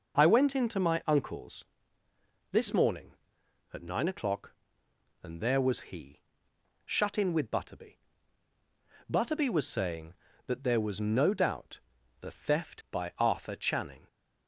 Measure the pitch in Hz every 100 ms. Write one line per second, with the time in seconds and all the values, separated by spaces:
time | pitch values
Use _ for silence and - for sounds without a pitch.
0 | _ - 156 226 285 269 240 202 180 165
1 | - 151 - 78 65 - - _ _ _
2 | _ _ _ _ _ 202 247 202 127 85
3 | 69 - _ _ _ _ _ 80 85 92
4 | 160 - 101 98 - _ _ _ _ _
5 | _ _ 85 82 113 135 131 123 - 90
6 | 65 - _ _ _ _ _ _ - -
7 | 208 - 196 160 123 104 - 95 - _
8 | _ _ _ _ _ _ _ _ _ -
9 | - 147 233 294 277 175 - - 92 82
10 | 80 - _ _ - 127 127 117 107 101
11 | 107 113 156 208 156 71 - - _ _
12 | _ _ 90 - - 151 165 - - 95
13 | 87 - 117 - - 101 - 139 82 67
14 | - _ _ _